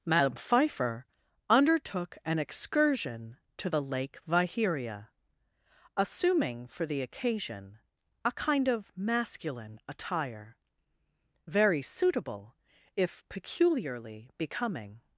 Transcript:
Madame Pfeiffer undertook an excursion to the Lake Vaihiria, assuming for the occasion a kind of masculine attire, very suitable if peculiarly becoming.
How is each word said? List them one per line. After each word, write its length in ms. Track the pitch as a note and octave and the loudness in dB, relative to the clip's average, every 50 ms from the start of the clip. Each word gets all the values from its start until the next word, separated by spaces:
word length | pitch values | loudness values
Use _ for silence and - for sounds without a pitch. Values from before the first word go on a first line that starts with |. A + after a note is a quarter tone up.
| _ | _
Madame 280 | E3+ E3 E3 C#3+ C3+ C3 | 4 4 4 4 4 0
Pfeiffer 720 | - - - B3 B3 D4+ D4 - - C3 A#2+ A2+ A#2 - _ _ _ _ _ _ _ _ | -4 0 4 4 4 4 4 0 -2 -2 -2 -2 -6 -12 _ _ _ _ _ _ _ _
undertook 680 | - G#3+ C4 C#4+ D4 E4 D#4+ _ - - F#3 F3 - - - _ | 4 6 6 6 6 4 2 _ -4 -6 -6 -6 -6 -12 -10 _
an 140 | D#3+ D#3+ D#3+ | -2 -2 -2
excursion 960 | D3 - - - - - - G3+ - D4 C#4 - - C3 A#2 A#2 A#2 A2+ B2 _ _ _ _ | -2 -4 -4 -6 -4 -2 2 2 2 2 2 0 -2 -4 -6 -8 -10 -12 -14 _ _ _ _
to 120 | - - | -6 -4
the 140 | F3+ D#3+ D3+ | 0 0 0
Lake 380 | C#3 C3+ C3+ C3 C3 C3+ - - _ | 0 0 -2 -4 -4 -4 -8 -16 _
Vaihiria, 840 | D#3+ E3 F3 F3+ F3 - A#3 A3+ F#3+ E3 C#3 B2 A2+ G#2+ G#2 G#2+ _ _ _ _ _ _ _ _ _ _ _ _ _ _ _ _ - _ | 0 2 2 2 2 0 0 0 0 0 -2 -4 -6 -8 -10 -12 _ _ _ _ _ _ _ _ _ _ _ _ _ _ _ _ -6 _
assuming 680 | - - - - - - F4 F#4 E4+ G#3 C3 A#2+ A#2+ B2 | -2 -2 0 0 2 2 4 4 4 2 0 -4 -8 -12
for 200 | B2 - - E3+ | -14 -6 -6 -2
the 160 | D3 D3+ C#3 | -2 0 -2
occasion 760 | C3 - - - - B3 A3+ G#3 - - A2 G2+ G2 G2 G#2 - _ _ _ _ _ _ _ _ _ | -2 -4 -6 -2 -2 0 0 0 -4 -6 -8 -10 -12 -14 -18 -20 _ _ _ _ _ _ _ _ _
a 80 | - | -4
kind 380 | - - - - D4 C#4 C4 B3+ | -4 -2 -2 0 2 2 2 2
of 220 | A#3+ A3 G3+ _ _ | 0 -2 -4 _ _
masculine 840 | F3+ G3 A3 A#3 A#3+ A#3 - - - - D#3 C3 A#2+ A2 A2 A2 A2 _ - | -4 -2 0 0 0 -2 -4 -8 -6 -6 -6 -6 -6 -8 -10 -12 -14 _ -12
attire, 680 | C#3 - - - F#3 E3 D3 B2+ A2+ G#2+ G#2+ A2 - _ _ _ _ _ _ _ _ _ _ _ _ _ _ _ _ _ _ | -6 -6 -4 -2 -2 -2 -2 -4 -6 -10 -14 -16 -20 _ _ _ _ _ _ _ _ _ _ _ _ _ _ _ _ _ _
very 360 | - D3 G3+ G#3+ G#3 F3 C#3+ | 0 4 4 6 6 4 2
suitable 760 | C3 - - - F#3 F3+ - A#2+ - B2+ A2 G2+ G2+ A2+ _ _ _ _ _ _ _ _ _ | 0 -4 0 2 2 4 4 2 -4 -4 -10 -10 -12 -18 _ _ _ _ _ _ _ _ _
if 280 | - F#3 - - - _ _ | 0 0 0 0 -12 _ _
peculiarly 1000 | - F#3+ - - - - E4+ F4 E4 C4 E3+ C#3+ B2 A#2+ A2+ A2+ G#2+ G#2+ A2+ C3 _ - | -12 -10 -10 -8 2 4 4 6 6 2 0 -4 -6 -6 -8 -10 -12 -14 -16 -18 _ -6
becoming. 640 | E3 - - - B3 A3+ F#3 B2 G#2+ G2+ G#2 A#2 _ _ _ | -4 -4 -2 -4 -4 -2 -4 -6 -8 -10 -14 -18 _ _ _